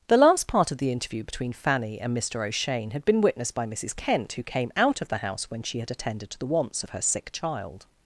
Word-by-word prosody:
The 235 - +8
last 320 +7 +8
part 180 -9 +3
of 140 - -5
the 135 -1 +1
interview 115 -2 -4
between 125 0 -6
Fanny 115 -7 -1
and 120 0 -3
Mister 115 -1 -2
O'Shane 110 +2 -1
had 145 +6 -7
been 215 +1 +5
witnessed 120 - +2
by 120 -2 -3
Missus 110 -1 -5
Kent, - - -1
who 125 - -7
came 120 +1 -3
out 265 +7 +4
of - - -6
the - - -1
house 100 -2 -5
when 115 0 -7
she 120 - -4
had 115 +1 -6
attended 110 -4 -6
to - - -9
the 130 - -5
wants 165 +3 0
of - - -12
her - - -8
sick - - +1
child. - - -6
120 Hz, 255 wpm, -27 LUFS, 115-145 Hz, -, The